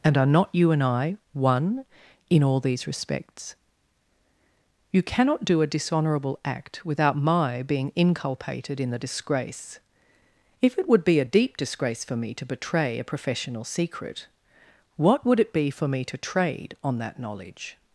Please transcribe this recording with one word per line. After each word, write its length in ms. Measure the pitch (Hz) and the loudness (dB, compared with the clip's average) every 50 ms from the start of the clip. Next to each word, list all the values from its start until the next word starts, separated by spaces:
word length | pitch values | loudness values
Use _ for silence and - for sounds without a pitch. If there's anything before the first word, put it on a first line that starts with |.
| - | 4
and 140 | 156 139 | 4 4
are 80 | 139 131 | 6 4
not 240 | 139 147 170 196 - | 6 6 4 4 2
you 200 | - 175 175 165 | 2 4 4 4
and 120 | 160 147 139 | 4 2 2
I 340 | 127 123 123 135 160 196 - _ _ - | 2 0 0 -2 -2 -6 -8 _ _ -6
one 520 | 139 131 131 127 127 151 190 233 262 269 _ _ - - - _ _ _ _ | 0 2 2 2 2 0 -2 -2 -4 -8 _ _ -20 -20 -20 _ _ _ _
in 140 | 175 156 143 | 4 4 6
all 160 | 135 131 135 | 4 2 2
these 280 | 127 135 127 123 - | 0 0 -2 -2 -6
respects? 680 | 147 139 - - - 69 - - _ _ - - - - _ _ _ _ _ _ _ _ _ _ _ _ _ _ _ _ _ _ _ _ _ _ _ _ _ _ _ | -8 -8 -10 -6 -6 -6 -6 -6 _ _ -18 -18 -18 -18 _ _ _ _ _ _ _ _ _ _ _ _ _ _ _ _ _ _ _ _ _ _ _ _ _ _ _
You 120 | - 190 175 | 2 2 2
cannot 420 | - - - 247 277 302 - 226 | 2 0 2 2 2 2 0 2
do 160 | - 180 156 | 2 2 2
a 60 | 156 | 2
dishonourable 720 | 143 - 151 - - 165 160 156 160 151 143 139 135 135 - - | 0 0 -4 -4 -2 0 0 2 2 0 0 -2 -4 -6 -4 -6
act 420 | 139 131 - - - - - - | -6 -6 -6 -10 -16 -20 -12 -6
without 320 | 170 147 - 151 143 - | -6 0 2 2 2 4
my 460 | 147 143 160 170 175 156 127 123 123 | 2 2 2 2 2 2 0 -2 -6
being 300 | 131 139 147 135 131 139 _ | -2 -2 -2 -2 -2 -2 _
inculpated 880 | 180 175 175 175 - - 139 131 - - - - 131 - - 143 135 | 2 4 4 2 2 -2 -6 -6 -6 -8 -10 -8 -8 -8 -8 -6 -4
in 100 | 135 123 | -4 -4
the 80 | 120 | -4
disgrace. 840 | 120 - 123 - - - - 151 131 117 - - - - - - - _ _ _ _ _ _ _ _ _ _ _ _ _ _ _ _ | -6 -6 -8 -10 -10 -4 -2 -2 -2 -2 -6 -10 -14 -16 -18 -20 -20 _ _ _ _ _ _ _ _ _ _ _ _ _ _ _ _
If 160 | - 254 - - | 2 2 2 0
it 100 | 370 - | 4 4
would 160 | 240 196 160 | 4 4 6
be 160 | 185 170 147 | 4 4 4
a 40 | |
deep 340 | 131 117 - 208 247 262 _ | 2 4 2 2 2 2 _
disgrace 480 | - 143 - - - 143 120 113 - - | -6 -6 -6 -4 -4 -4 -4 -4 -6 -6
for 120 | - 127 | -6 -4
me 180 | 117 117 110 - | -4 -4 -6 -8
to 120 | - 135 | -10 -8
betray 520 | 127 135 - - - - 165 151 123 117 120 | -8 -8 -8 -6 -2 0 0 0 0 -2 -6
a 60 | 120 | -6
professional 600 | - - 143 - 139 123 - - 139 120 110 113 | -6 -8 -6 -4 -4 -4 -4 -6 -8 -8 -8 -8
secret, 600 | - - - 170 165 - - - - - - - _ _ _ _ _ _ _ _ _ _ _ _ _ _ | -6 -4 -4 -4 -4 -4 -12 -12 -12 -12 -14 -18 _ _ _ _ _ _ _ _ _ _ _ _ _ _
what 300 | - 147 180 254 294 - | 2 4 4 4 4 2
would 140 | 240 247 220 | 2 2 2
it 120 | 214 - | 2 0
be 180 | - 160 147 143 | 0 -2 -2 -2
for 180 | - - 160 143 | -2 -2 -2 -2
me 160 | 135 131 127 | -2 -4 -4
to 140 | - - - | -8 -10 -10
trade 580 | - - - 185 180 165 127 - - - - _ - | -10 -4 -2 0 0 0 -2 -6 -12 -14 -14 _ -4
on 140 | 139 127 117 | -4 -4 -4
that 220 | 113 110 - - | -6 -8 -10 -10
knowledge?" 560 | 123 107 104 98 90 90 - - - - - _ _ _ | -10 -10 -10 -12 -14 -16 -16 -16 -16 -16 -16 _ _ _